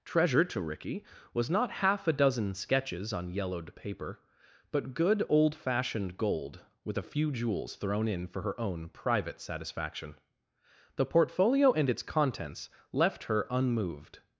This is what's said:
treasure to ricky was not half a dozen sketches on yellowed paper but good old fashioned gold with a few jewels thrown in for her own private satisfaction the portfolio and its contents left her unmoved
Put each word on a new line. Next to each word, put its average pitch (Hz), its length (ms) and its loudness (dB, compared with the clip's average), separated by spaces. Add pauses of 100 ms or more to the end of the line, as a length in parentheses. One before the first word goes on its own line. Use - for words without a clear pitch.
treasure 160 400 4
to 175 160 -2
ricky 90 440 -6 (300)
was 117 160 0
not 202 220 0
half 196 360 0
a 160 60 2
dozen 123 400 2
sketches 110 600 -2
on 90 200 -4
yellowed 90 420 -4
paper 98 440 -8 (520)
but 131 220 -2
good 202 360 2
old 151 240 6
fashioned 120 680 -2
gold 82 480 -2 (200)
with 104 120 -2
a 101 60 -4
few 151 280 -2
jewels 110 440 -2
thrown 104 320 0
in 90 200 -2
for 90 160 -6
her 104 180 -2
own 85 300 -4
private 98 520 -2
satisfaction 80 760 -8 (800)
the 135 100 2
portfolio 240 680 4
and 147 160 2
its 117 140 0
contents 120 680 -2 (240)
left 160 320 0
her 107 260 0
unmoved 113 720 -2 (200)